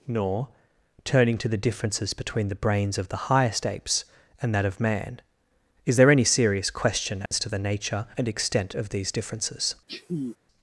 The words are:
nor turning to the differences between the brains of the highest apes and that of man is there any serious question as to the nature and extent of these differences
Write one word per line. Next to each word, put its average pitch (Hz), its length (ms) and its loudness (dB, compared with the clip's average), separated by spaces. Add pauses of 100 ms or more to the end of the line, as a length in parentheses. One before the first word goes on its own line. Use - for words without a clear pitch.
nor 110 420 -2 (540)
turning 117 340 4
to 117 120 -4
the 107 120 0
differences 107 540 -2
between - 340 -4
the 98 60 -4
brains 101 420 0
of 95 120 -4
the - 200 -8
highest 131 380 2
apes - 380 -4 (360)
and 117 120 0
that 101 120 2
of 95 140 -2
man 113 420 -2 (640)
is 123 140 4
there 131 140 10
any 135 140 6
serious 101 460 2
question - 500 -2
as - 200 -4
to - 100 -6
the 101 100 -4
nature 101 480 -4 (120)
and 123 100 0
extent - 480 -2
of 107 160 -6
these 98 220 -4
differences - 640 -6 (880)